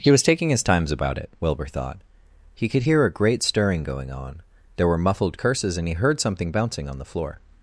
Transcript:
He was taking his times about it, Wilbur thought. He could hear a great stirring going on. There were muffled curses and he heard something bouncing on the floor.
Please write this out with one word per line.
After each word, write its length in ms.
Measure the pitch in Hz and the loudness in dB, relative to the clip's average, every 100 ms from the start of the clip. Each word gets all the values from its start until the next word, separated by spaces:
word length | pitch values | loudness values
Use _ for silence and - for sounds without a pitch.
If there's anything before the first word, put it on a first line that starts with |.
He 80 | 143 | 6
was 140 | 139 | 6
taking 260 | - 165 165 | 6 2 2
his 140 | 127 | 0
times 280 | - 87 78 | 2 2 2
about 280 | 73 69 67 | -2 -2 -4
it, 100 | - - | -10 -4
Wilbur 280 | 82 73 69 | -2 -2 -6
thought. 320 | 69 65 85 _ _ - - - | -6 -8 -10 _ _ -20 -20 -20
He 120 | - 113 | -6 -2
could 160 | 135 | 0
hear 240 | 127 156 | 2 2
a 60 | 117 | 2
great 320 | - 104 120 | 2 0 2
stirring 400 | - 110 101 87 | 0 2 2 0
going 300 | 71 67 65 | -4 -6 -8
on. 300 | 65 65 82 - _ _ - | -10 -10 -14 -20 _ _ 0
There 100 | 87 | 2
were 100 | 85 | 4
muffled 400 | 90 98 95 - | 2 2 -2 0
curses 400 | 123 131 98 85 | -2 0 -2 -2
and 120 | 85 | -4
he 60 | |
heard 260 | 82 131 151 | 0 0 0
something 320 | 117 95 85 | -2 -2 -2
bouncing 360 | 104 117 - 69 | -2 -2 -4 -8
on 100 | 67 | -10
the 60 | |
floor. 360 | - 87 76 73 - - | -8 -6 -6 -10 -20 -20